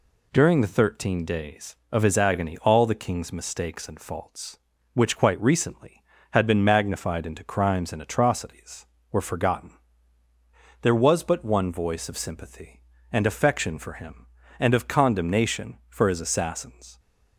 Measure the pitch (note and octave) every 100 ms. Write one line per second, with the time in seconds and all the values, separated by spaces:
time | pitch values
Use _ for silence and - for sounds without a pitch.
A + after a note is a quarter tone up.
0 | _ _ _ C3 D#3+ E3 G#2 - G#2+ -
1 | G2 F2+ E2+ E2+ D2 - - - _ A#2
2 | G#2+ G#2 G2+ F2+ D#2+ E2 A2 A2+ A#2 G#2+
3 | - F2+ D#2+ F2+ - - E2+ - - D2+
4 | - E2 - - - - _ _ _ -
5 | A#2 - A2+ F2+ A#2 E3 - - - _
6 | _ _ _ A#2+ G#2+ G#2+ G2+ G#2+ G2+ F#2
7 | F#2+ E2+ E2 D#2 - - G2 F#2 F2 D#2+
8 | D#2+ - A#2+ A#2 - _ - - _ _
9 | _ G#2 - F2 F#2+ F2 - _ _ _
10 | _ _ _ _ _ _ - _ A#2+ A#2
11 | C3 E3+ - F3 A2 G#2 F#2 E2+ E2+ E2
12 | - D#2 - D#2+ - - - _ _ _
13 | _ A#2 G#2 - D3 - - D2+ - -
14 | E2 D#2+ - _ - - B2+ A#2+ - D3+
15 | C3+ F#2+ E2+ G#2 A2+ - G#2+ - _ -
16 | G2+ E2+ D#2+ - E2 E2 - - - -
17 | _ _ _